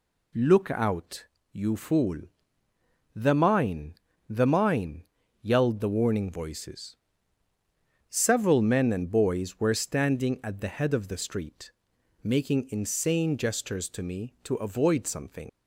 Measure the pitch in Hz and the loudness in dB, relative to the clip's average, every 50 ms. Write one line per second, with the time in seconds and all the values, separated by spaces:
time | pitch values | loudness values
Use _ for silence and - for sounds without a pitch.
0 | _ _ _ _ _ _ _ 113 120 147 180 196 190 - - - 113 104 95 85 | _ _ _ _ _ _ _ 0 4 6 6 6 4 0 -2 0 0 0 0 -2
1 | - _ - - - _ _ _ _ _ _ 104 98 107 110 104 - - 160 156 | -6 _ -18 -18 -18 _ _ _ _ _ _ -4 -2 -2 -2 -4 -2 0 2 2
2 | 131 98 85 73 - - _ _ _ _ _ _ _ _ _ _ _ _ _ _ | 2 0 -2 -6 -10 -16 _ _ _ _ _ _ _ _ _ _ _ _ _ _
3 | _ _ _ 110 110 139 143 147 160 190 220 202 143 98 87 78 76 78 - _ | _ _ _ 0 2 2 4 4 4 4 4 2 0 0 -2 -6 -8 -12 -16 _
4 | _ _ _ _ _ - 110 110 127 131 151 185 214 214 175 117 90 80 76 82 | _ _ _ _ _ -8 0 2 2 4 4 4 4 2 2 0 -2 -4 -8 -14
5 | - _ _ _ _ _ _ _ - 101 117 127 127 123 113 104 107 104 101 110 | -18 _ _ _ _ _ _ _ -2 2 4 4 4 2 2 0 -2 -2 0 2
6 | 117 117 110 107 101 95 - 87 82 78 80 - - - - - - - _ _ | 2 2 2 0 -2 -4 -6 -8 -8 -8 -10 -12 -12 -14 -14 -16 -18 -20 _ _
7 | _ _ _ _ _ _ _ _ _ _ _ _ _ _ _ _ _ _ _ _ | _ _ _ _ _ _ _ _ _ _ _ _ _ _ _ _ _ _ _ _
8 | _ _ - - - - 240 247 208 185 156 127 107 107 123 135 131 123 104 92 | _ _ -4 0 2 4 4 4 4 4 4 6 6 4 4 4 4 2 2 0
9 | 90 87 101 113 107 92 90 92 92 92 - _ 107 110 113 - - - - 139 | -2 0 2 4 4 4 2 0 -4 -6 -4 _ 0 0 0 0 -2 -2 0 0
10 | 139 139 135 123 127 127 127 - - 110 98 98 - 98 - - 147 151 139 120 | 2 2 0 0 0 -2 -2 -4 -6 -10 -8 -8 -8 -8 -4 -2 0 0 0 -2
11 | 101 92 98 - - - - 101 82 76 _ _ - - _ _ _ _ _ _ | -2 -4 -8 -8 -8 -6 -6 -6 -8 -8 _ _ -20 -20 _ _ _ _ _ _
12 | _ _ _ _ - 104 123 143 147 - 147 135 127 - 107 107 101 - - - | _ _ _ _ -4 -2 0 0 0 0 -2 -2 -2 -4 -6 -6 -4 -4 -4 -4
13 | - 160 165 165 165 160 151 123 - 113 110 - - - 104 92 87 - - - | -2 0 0 0 0 0 -2 0 -2 -4 -4 -4 -8 -6 -6 -6 -6 -8 -8 -8
14 | 92 90 90 95 110 127 _ _ _ - 135 - 110 104 95 120 139 175 170 131 | -8 -6 -6 -6 -8 -10 _ _ _ -6 -4 -4 -4 -6 -2 0 2 2 2 0
15 | - - - 76 71 - _ - 80 82 _ _ _ | -2 -6 -10 -10 -12 -12 _ -14 -16 -16 _ _ _